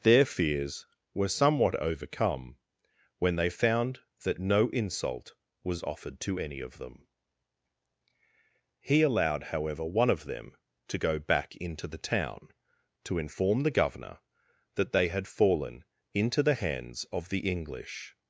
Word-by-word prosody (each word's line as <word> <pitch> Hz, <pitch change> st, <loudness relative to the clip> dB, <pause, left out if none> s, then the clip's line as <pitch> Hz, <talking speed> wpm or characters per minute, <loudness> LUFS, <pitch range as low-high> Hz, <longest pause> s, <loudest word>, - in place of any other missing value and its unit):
Their 120 Hz, +5 st, +9 dB
fears 70 Hz, -, -1 dB, 0.3 s
were 100 Hz, +1 st, +1 dB
somewhat 145 Hz, +9 st, +4 dB
overcome 65 Hz, -5 st, -2 dB, 0.6 s
when 90 Hz, -1 st, +3 dB
they 85 Hz, +1 st, +2 dB
found 120 Hz, +5 st, +2 dB, 0.2 s
that -, -, -1 dB
no 100 Hz, +5 st, +4 dB
insult 95 Hz, -, -3 dB, 0.3 s
was 90 Hz, -1 st, -3 dB
offered -, -, -7 dB
to 95 Hz, -2 st, -2 dB
any 70 Hz, -5 st, -5 dB
of -, -, -10 dB
them. 65 Hz, 0 st, -13 dB, 1.7 s
He 150 Hz, +3 st, +4 dB
allowed, 80 Hz, -, +3 dB
however, 80 Hz, 0 st, -3 dB
one 110 Hz, +10 st, +3 dB
of 80 Hz, -9 st, +2 dB
them -, -, -8 dB, 0.4 s
to -, -, -2 dB
go 80 Hz, -1 st, +1 dB
back 75 Hz, -, +1 dB
into 85 Hz, -3 st, -7 dB
the -, -, -10 dB
town -, -, -2 dB, 0.6 s
to 90 Hz, -, -2 dB
inform 95 Hz, -, +1 dB
the 155 Hz, -, +3 dB
governor -, -, 0 dB, 0.6 s
that -, -, 0 dB
they 90 Hz, -, +5 dB
had 95 Hz, +2 st, -3 dB
fallen -, -, +2 dB, 0.3 s
into 115 Hz, +8 st, +2 dB
the 150 Hz, -1 st, +5 dB
hands 65 Hz, -, -3 dB
of 90 Hz, +1 st, -6 dB
the 95 Hz, -, 0 dB
English. 90 Hz, -6 st, -5 dB
90 Hz, 140 wpm, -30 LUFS, 80-115 Hz, 1.7 s, Their